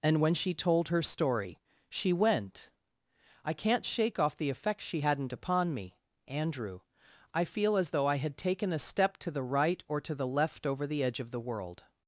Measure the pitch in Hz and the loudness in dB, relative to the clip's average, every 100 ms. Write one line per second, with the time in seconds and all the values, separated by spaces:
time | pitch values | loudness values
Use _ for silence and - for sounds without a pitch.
0 | 151 156 156 175 185 170 180 165 160 170 | 4 4 4 2 0 0 2 2 4 0
1 | 156 - 147 120 95 - _ _ _ - | 0 0 0 2 -2 -12 _ _ _ -2
2 | 190 175 220 156 98 - - _ _ _ | 0 4 4 2 -2 -14 -20 _ _ _
3 | _ _ _ - 151 165 214 233 - - | _ _ _ -10 -6 -2 0 0 0 0
4 | 226 - 147 - 143 131 214 208 - 160 | 0 2 0 2 -2 0 -2 -4 -4 0
5 | 147 139 131 123 - 180 180 131 92 _ | 2 0 -2 -6 0 0 2 -2 -6 _
6 | _ _ - 139 160 131 104 92 _ _ | _ _ -8 -4 -2 -4 -6 -8 _ _
7 | - - _ 165 175 - 208 208 175 151 | -20 -20 _ -4 -2 0 2 2 0 0
8 | 139 143 147 - 185 190 190 160 - - | 2 2 -2 -2 -2 -2 -2 -2 -4 2
9 | 196 - 185 143 127 139 156 180 - 147 | 0 0 -6 -4 0 2 2 0 -4 -4
10 | - 143 131 135 156 - 147 135 143 151 | -4 -4 -2 0 0 0 -4 -2 -2 0
11 | 127 117 117 120 120 110 90 87 _ _ | 0 -2 -6 -6 -6 -6 -6 -12 _ _